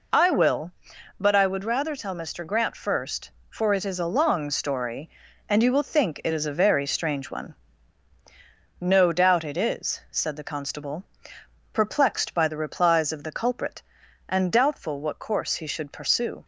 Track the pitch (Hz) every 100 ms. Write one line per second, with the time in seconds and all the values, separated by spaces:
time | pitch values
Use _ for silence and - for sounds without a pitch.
0 | _ 269 359 262 156 127 170 _ - -
1 | - - 202 202 196 190 202 240 302 294
2 | 202 175 160 - 160 214 220 - 208 156
3 | 135 - - _ - - 220 196 196 180
4 | 170 214 320 180 147 - 147 131 123 120
5 | 165 - - - - 214 240 262 285 311
6 | 196 - - 160 151 147 202 151 143 -
7 | 160 143 131 - - - _ _ _ _
8 | _ _ _ - - _ _ _ 180 190
9 | 175 165 185 175 170 160 226 - - -
10 | _ - - 143 143 147 143 156 143 160
11 | - _ - - - _ _ - 208 -
12 | 262 - - - 160 151 151 - 175 165
13 | 156 151 156 - 247 247 - - _ _
14 | - _ - 190 185 220 277 285 160 143
15 | 151 - - 196 - - 156 - 147 -
16 | 143 - 240 -